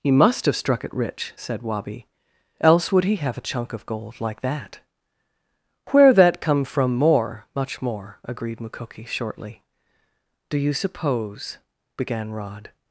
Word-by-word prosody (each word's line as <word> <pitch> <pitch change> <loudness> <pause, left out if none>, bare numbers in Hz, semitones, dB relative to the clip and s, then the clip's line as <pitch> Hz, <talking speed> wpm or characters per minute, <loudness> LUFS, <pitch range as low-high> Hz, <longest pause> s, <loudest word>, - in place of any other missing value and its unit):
"He 140 - +2
must 155 - +5
have - - +3
struck - - -1
it - - -8
rich," - - -5
said - - -7
Wabi - - -6 0.5
"else 170 +4 +5
would 185 -1 +5
he 210 +3 +1
have 140 -8 -4
a - - -10
chunk 120 0 -4
of 115 - -8
gold 110 0 -9
like 110 +1 -5
that?" 140 +3 -6 1.1
"Where 280 -1 +9
that 180 -5 +7
come 145 -3 +1
from 130 -2 0
more, 120 -6 +2
much 135 -1 -4
more," 105 -5 -6
agreed 115 -1 -7
Mukoki 115 0 -11
shortly. 110 -2 -7 0.9
"Do 145 - 0
you 145 +1 0
suppose" 135 - -4 0.4
began 110 -2 -4
Rod. 105 -1 -10
125 Hz, 155 wpm, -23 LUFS, 110-150 Hz, 1.1 s, Where